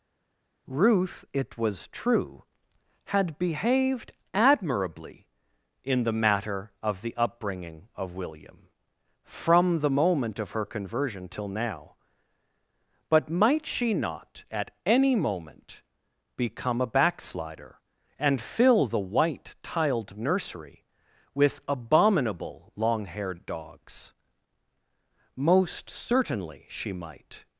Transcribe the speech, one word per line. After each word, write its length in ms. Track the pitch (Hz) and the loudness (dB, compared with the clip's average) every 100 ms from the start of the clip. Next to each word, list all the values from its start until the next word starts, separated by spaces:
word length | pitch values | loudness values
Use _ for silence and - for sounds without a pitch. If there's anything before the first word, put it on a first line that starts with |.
| _ _ _ _ _ _ - | _ _ _ _ _ _ -8
Ruth, 580 | 131 214 202 180 - - | 4 6 6 2 -6 -4
it 240 | 139 131 - | -4 -4 0
was 300 | 113 95 - | 0 0 -10
true, 540 | - 233 220 73 67 _ _ _ _ _ _ - | -4 2 2 0 -10 _ _ _ _ _ _ -2
had 320 | 202 180 147 | 0 0 -2
behaved 720 | 180 151 226 262 262 254 - _ _ | -2 0 0 2 0 -2 -8 _ _
admirably 920 | 208 247 294 170 110 92 80 78 - _ _ _ _ _ _ | 2 4 4 2 0 -2 -4 -14 -16 _ _ _ _ _ _
in 180 | - 127 | -2 0
the 100 | 117 | 2
matter 600 | 110 110 101 107 98 98 _ | 2 2 2 0 -6 -8 _
of 200 | 110 98 | -4 -2
the 120 | 113 - | -6 -2
upbringing 720 | 117 _ 104 92 85 80 98 | -2 _ -6 -4 -8 -12 -16
of 220 | - 95 87 | -8 -6 -4
William 520 | 90 78 80 - _ _ _ _ _ _ | -6 -8 -18 -20 _ _ _ _ _ _
from 560 | - - - 170 180 170 | -20 -6 4 6 6 2
the 120 | 143 | 2
moment 500 | 135 170 165 117 104 | 4 4 2 0 -4
of 120 | 101 | -4
her 140 | 113 104 | -4 -4
conversion 600 | 107 95 117 139 101 90 | -4 -4 -4 -4 -6 -8
till 200 | - 104 | -6 -4
now, 460 | 101 117 80 73 _ _ _ _ _ _ _ _ _ _ _ _ | -2 -4 -6 -14 _ _ _ _ _ _ _ _ _ _ _ _
but 200 | 160 139 | 2 2
might 340 | 170 220 311 | 2 2 2
she 300 | - - 240 | -2 -4 0
not 500 | 196 98 78 - - - | 0 -2 -6 -14 -20 -8
at 220 | 107 104 _ | -6 -6 _
any 300 | - 247 269 | 2 4 4
moment 680 | 247 127 95 78 - - - _ _ _ _ _ - | 2 0 -2 -6 -18 -20 -20 _ _ _ _ _ -4
become 440 | 120 - 131 120 | -4 -2 -4 -2
a 60 | 123 | 0
backslider 920 | 135 165 - - 90 80 76 71 - _ _ _ _ | 2 2 0 -10 -8 -8 -10 -18 -20 _ _ _ _
and 240 | 147 135 | 0 0
fill 440 | - - 254 226 120 | -4 2 4 4 2
the 140 | 107 | -2
white 540 | 95 110 165 131 - - | 0 0 0 -4 -14 -18
tiled 560 | - 165 156 120 104 101 | -8 -2 0 -2 -4 -6
nursery 680 | 123 190 - 87 73 - _ _ _ _ _ | -2 -2 -4 -10 -14 -18 _ _ _ _ _
with 280 | 139 143 - - | 2 2 2 -4
abominable 1040 | 135 117 160 208 185 120 87 80 73 - | -4 4 6 6 4 0 -4 -8 -10 -16
long 320 | - 113 113 98 | -2 0 0 -4
haired 400 | 104 98 87 - | -6 -6 -6 -8
dogs? 680 | 82 80 80 - - - _ _ _ _ _ _ _ _ _ _ _ _ - | -8 -8 -18 -18 -16 -16 _ _ _ _ _ _ _ _ _ _ _ _ -2
Most 520 | 147 185 185 - - | 4 4 4 -6 -10
certainly 760 | - - 254 - 113 82 76 - | -10 0 0 0 -2 -4 -10 -14
she 240 | - 110 | -8 -6
might. 540 | 90 85 69 _ - _ | -6 -8 -12 _ -20 _